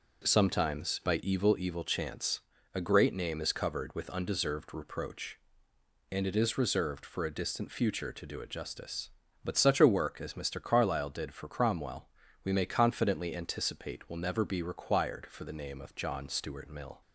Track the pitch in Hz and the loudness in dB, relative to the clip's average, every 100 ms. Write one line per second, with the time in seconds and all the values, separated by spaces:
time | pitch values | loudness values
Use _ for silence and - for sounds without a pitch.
0 | _ _ - 110 98 90 80 73 - - | _ _ 2 6 6 4 0 0 -6 -4
1 | - 85 98 95 101 78 90 85 80 - | 0 0 0 2 4 2 0 -4 -2 -2
2 | 76 - - - _ _ _ 95 87 101 | -4 -6 -6 -6 _ _ _ -6 6 6
3 | 131 92 87 80 78 - 85 76 69 - | 6 2 -2 0 -2 0 -2 -2 -4 -6
4 | - 92 92 95 76 76 - 78 - - | -4 -4 -2 0 -2 -4 -6 -10 -8 -6
5 | 69 - - - _ _ _ _ _ _ | -6 -8 -12 -12 _ _ _ _ _ _
6 | _ 95 98 101 113 - 120 98 78 71 | _ -2 2 2 2 0 0 0 -2 -6
7 | - - 82 78 85 - 107 - 117 - | -8 -4 -4 -2 -6 -6 -8 0 0 0
8 | 71 - 73 71 60 82 78 - - - | -8 -8 -10 -10 -8 -8 -8 -10 -10 -10
9 | - - _ _ 98 - 139 135 147 98 | -12 -20 _ _ -2 4 4 8 8 8
10 | 76 - - - - - - 120 107 80 | 0 -4 -8 -6 -6 -6 4 4 6 2
11 | 73 73 76 - - - 120 90 69 64 | -2 -4 -6 -6 -12 0 2 2 -4 -8
12 | - _ - _ 95 95 92 - 117 - | -12 _ -20 _ 0 0 2 4 4 6
13 | 101 80 87 82 82 - - 80 - 64 | 0 2 -2 -6 -6 -4 -6 -6 -10 -10
14 | - 85 90 98 98 92 85 - - 95 | -8 -4 -2 0 0 0 -2 -8 0 2
15 | 76 55 - - 80 78 71 69 69 - | 2 -6 -14 -12 -10 -8 -8 -8 -10 -6
16 | 87 69 67 - 78 69 67 73 67 - | -4 -4 -6 -6 -6 -10 -10 -12 -12 -14
17 | _ | _